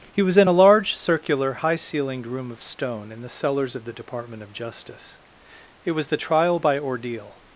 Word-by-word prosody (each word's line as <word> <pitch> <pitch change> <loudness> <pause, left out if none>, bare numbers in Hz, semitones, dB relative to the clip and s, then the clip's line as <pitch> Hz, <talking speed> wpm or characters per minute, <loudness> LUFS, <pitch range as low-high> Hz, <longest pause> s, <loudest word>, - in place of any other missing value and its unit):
He 200 - 0
was 185 0 +2
in 200 -2 +8
a 180 - +5
large, 195 +3 +7
circular, 150 -5 -1
high 160 +4 0
ceilinged 135 -6 -4
room 125 0 -8
of 115 - -13
stone 110 -4 -5
in 110 +1 -15
the 125 - -13
cellars 140 -2 -3
of 120 -3 -10
the 120 - -10
Department 120 -3 -12
of 100 -1 -19
Justice. 115 +1 -10 0.7
It 170 - -1
was 155 -2 -3
the 150 - 0
Trial 165 +3 +1
by 145 -3 +1
Ordeal. 120 -6 -8
135 Hz, 200 wpm, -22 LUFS, 120-160 Hz, 0.7 s, in